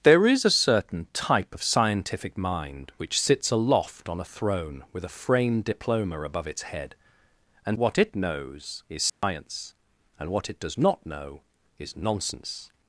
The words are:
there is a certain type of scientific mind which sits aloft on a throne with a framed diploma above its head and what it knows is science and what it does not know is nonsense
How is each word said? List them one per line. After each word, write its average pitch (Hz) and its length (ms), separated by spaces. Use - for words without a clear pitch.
there 170 220
is 262 200
a 214 40
certain 98 640
type - 420
of - 80
scientific 104 760
mind 78 640
which - 200
sits - 320
aloft 117 580
on 87 120
a 85 40
throne 82 680
with 90 100
a 90 60
framed 120 560
diploma 104 560
above 76 260
its - 160
head - 320
and 104 120
what 117 220
it 220 160
knows 78 760
is 80 140
science - 720
and 80 100
what 98 200
it - 100
does 80 180
not 175 260
know 73 380
is 71 160
nonsense - 760